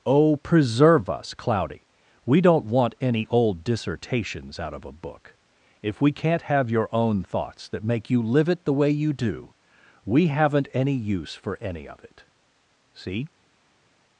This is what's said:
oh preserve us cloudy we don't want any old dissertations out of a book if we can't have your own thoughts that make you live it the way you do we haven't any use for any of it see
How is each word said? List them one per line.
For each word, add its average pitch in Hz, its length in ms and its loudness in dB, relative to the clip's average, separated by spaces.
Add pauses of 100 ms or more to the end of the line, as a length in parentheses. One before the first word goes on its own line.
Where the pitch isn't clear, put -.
oh 147 300 4
preserve 143 720 4
us 67 260 -10
cloudy 92 480 -4 (420)
we 143 160 2
don't 170 240 4
want 117 340 0
any 117 300 -2
old 110 340 2
dissertations 90 960 -6
out 80 140 -8
of 69 100 -14
a 69 80 -14
book 71 440 -16 (460)
if 104 200 -4
we 147 100 4
can't 160 320 -2
have 135 280 0
your 110 220 0
own 113 300 0
thoughts - 460 -8
that 101 140 -8
make 110 260 -4
you 123 140 0
live 143 260 2
it 175 160 -4
the 147 80 0
way 143 160 2
you 147 240 -2
do 92 400 -6 (520)
we 147 220 4
haven't 143 460 0
any 135 200 0
use 104 420 -4
for 95 260 -8
any 85 260 -10
of - 160 -18
it - 200 -20 (680)
see 110 340 -6 (920)